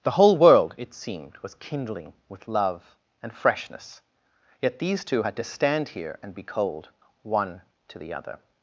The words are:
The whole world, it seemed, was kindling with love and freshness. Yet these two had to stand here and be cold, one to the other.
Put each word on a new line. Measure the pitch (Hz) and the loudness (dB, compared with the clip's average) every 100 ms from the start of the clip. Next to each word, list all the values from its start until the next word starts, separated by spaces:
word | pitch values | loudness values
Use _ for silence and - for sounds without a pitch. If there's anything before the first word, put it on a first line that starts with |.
The | 139 | 0
whole | 120 202 | 6 6
world, | 170 170 120 82 - | 10 10 10 6 -6
it | 120 | -14
seemed, | - - 87 71 - | -10 -10 -10 -12 -14
was | 98 | -14
kindling | - - 147 120 92 78 - _ | -14 -10 -8 -6 -8 -12 -20 _
with | 98 - | -16 -4
love | 107 98 87 - _ _ _ | 0 0 -2 -14 _ _ _
and | 117 | -14
freshness. | - 131 107 - - - - _ _ _ _ _ _ | 2 2 2 -10 -16 -18 -20 _ _ _ _ _ _
Yet | 127 - | -4 -2
these | 175 190 | -4 -4
two | - 120 | -2 -2
had | 107 98 | -2 -6
to | |
stand | 110 - 143 151 143 | -10 -2 0 0 -4
here | 92 80 - | -8 -10 -10
and | 101 | -14
be | 92 | -14
cold, | 95 - 98 76 - _ _ _ | -8 -2 -2 -4 -14 _ _ _
one | 110 107 98 87 _ _ - | -4 -2 -2 -10 _ _ -20
to | - | -14
the | 80 | -10
other. | 76 - - _ _ | -10 -10 -16 _ _